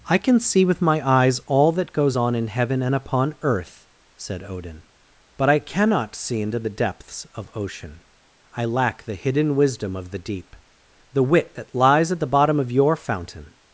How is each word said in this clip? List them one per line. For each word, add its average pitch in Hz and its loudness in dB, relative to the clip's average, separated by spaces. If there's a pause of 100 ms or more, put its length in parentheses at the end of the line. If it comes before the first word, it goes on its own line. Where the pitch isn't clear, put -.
"I 175 2
can 247 4
see 190 2
with 180 0
my 156 2
eyes 131 4
all 147 4
that 170 -4
goes 143 2
on 120 0
in 117 -2
heaven 123 -2
and 127 0
upon 131 -2
earth," 110 -4 (300)
said - -10
Odin, 87 -12 (540)
"but 131 2
I 147 4
cannot 190 0
see 113 -6
into 110 -4
the 110 -4
depths - -6
of 98 -12
ocean. 90 -10 (560)
I 117 -2
lack 120 -2
the 107 -8
hidden 139 0
wisdom 120 0
of 92 -10
the 95 -8
deep, 92 -8 (560)
the 135 2
wit 143 2
that - -14
lies 143 4
at 170 -4
the 156 -2
bottom 143 2
of 127 -2
your 139 4
fountain. 87 -8 (200)